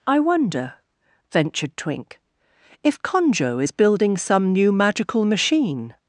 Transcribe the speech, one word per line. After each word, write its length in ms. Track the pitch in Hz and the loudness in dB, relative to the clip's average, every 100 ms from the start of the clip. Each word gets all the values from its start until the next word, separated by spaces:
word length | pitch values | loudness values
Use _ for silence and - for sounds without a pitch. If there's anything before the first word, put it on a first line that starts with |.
| - | 2
"I 120 | 294 | 2
wonder," 540 | 311 349 240 147 127 - _ _ _ _ _ | 2 2 0 -2 -6 -12 _ _ _ _ _
ventured 460 | - 151 - 147 - | 0 0 -4 -8 -8
Twink, 420 | 165 131 - - _ _ _ _ _ _ | -8 -8 -12 -20 _ _ _ _ _ _
"if 180 | 294 - | -2 -2
Conjo 640 | - 370 330 208 131 120 | -2 0 2 2 -2 -2
is 100 | 143 | -4
building 440 | - 208 208 208 196 | 2 2 4 0 -2
some 360 | - 196 190 | 0 0 2
new 200 | 185 202 | 2 2
magical 520 | 196 202 208 214 233 | 2 0 0 -4 -2
machine?" 720 | 214 208 - 320 226 135 117 - | 0 0 0 0 0 -4 -10 -16